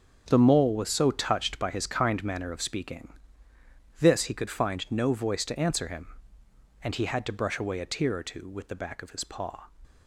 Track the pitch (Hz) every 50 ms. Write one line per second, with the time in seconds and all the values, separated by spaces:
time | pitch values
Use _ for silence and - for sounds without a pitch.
0 | _ - - - _ - 143 123 123 127 143 151 139 123 110 107 101 - - -
1 | 151 139 117 - - - 110 95 - - - - 107 92 85 101 - - - -
2 | 127 117 107 95 98 104 92 92 90 87 85 80 - - - 98 85 - 82 82
3 | - - - - - - - - - - - - - - - - - - - -
4 | 151 165 135 - - - 113 - 113 - - - 120 101 95 90 - - 117 107
5 | 120 135 131 110 113 110 104 - - - - - 156 170 - - 90 82 87 80
6 | 85 - - - - - - - - - _ - - _ _ - - 117 98 -
7 | 110 - - 127 113 - 101 101 110 98 - - 104 101 95 90 87 - - -
8 | 156 135 104 87 85 - - - 90 92 98 98 - - 95 90 92 82 - -
9 | - - - - - - - - 98 - - - - - - - - - - -
10 | -